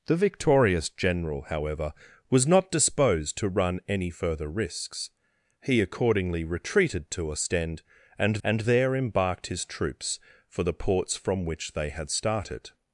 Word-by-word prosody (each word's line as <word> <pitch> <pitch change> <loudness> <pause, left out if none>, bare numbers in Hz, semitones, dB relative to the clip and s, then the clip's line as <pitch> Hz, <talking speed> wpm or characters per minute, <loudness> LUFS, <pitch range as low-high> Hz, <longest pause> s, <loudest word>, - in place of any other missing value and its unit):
The 155 - +4
victorious 135 - +4
general, 85 -6 -2
however, 75 0 -4 0.4
was 130 +2 +5
not 190 +2 +5
disposed 135 - +3
to 105 -2 -1
run 90 -1 0
any 95 -3 -2
further 80 -2 -4
risks. 75 - -5 0.5
He 130 -4 +3
accordingly 95 -4 +1
retreated 90 - 0
to 80 -4 -4
Ostend 80 +1 -2 0.3
and 105 +1 +2
and 110 +1 +1
there 125 +3 +3
embarked 95 -8 0
his 90 -1 -4
troops - - -4 0.3
for - - -3
the - - 0
ports - - -1
from 95 -2 -2
which 80 -1 -6
they 75 -1 -4
had 80 -1 -9
started. 110 +2 -2
95 Hz, 145 wpm, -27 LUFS, 80-120 Hz, 0.5 s, was